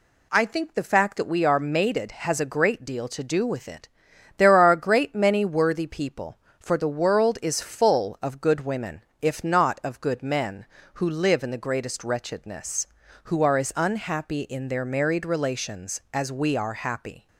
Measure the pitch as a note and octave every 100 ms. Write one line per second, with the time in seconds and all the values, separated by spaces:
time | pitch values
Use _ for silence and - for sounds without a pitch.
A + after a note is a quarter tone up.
0 | _ _ _ G3 A3+ D#4+ D#4+ - - G3
1 | G3+ - - E3+ D#3+ C#3+ D3 D#3 G#3+ G3
2 | G#2+ - E3 E3 C#3 D3 F3+ A#3+ C3 B2
3 | B2 - C3 E3 A#3+ D3+ - E2 - _
4 | _ _ _ - G3 F#3+ F3 E3+ F#3+ A3+
5 | C#4+ G#3 G3+ G#3 G3+ D#3 D#3+ D#3+ D#3+ -
6 | C#3 - E2+ - _ _ - F3 D#3 D3
7 | F3+ G#3 A3+ A3+ D#3+ C#3+ - - A3+ C#3+
8 | G2+ - C3+ C#3 D#3 D3+ C3+ C3 A2 F2+
9 | _ _ D#3 - E3 F3+ D3 - C3+ -
10 | C#3+ B2+ C3+ D3 A2+ G2 - - - -
11 | F3 D#3 F#3 D#3 B2+ B2 C3+ C3 B2 -
12 | A#2+ A#2+ - - A2 F2+ - - - _
13 | _ - - E3 D3+ C3+ C3+ - F3 A3
14 | F3+ D#3 - D3 - C3 C3 B2+ B2+ C3+
15 | D3+ E3 E3 E3 C#3 B2+ - G2 F#2+ -
16 | _ C#3 C3+ C3 D3+ C3 G#2+ A2 C3 A#2
17 | G#2 E2+ _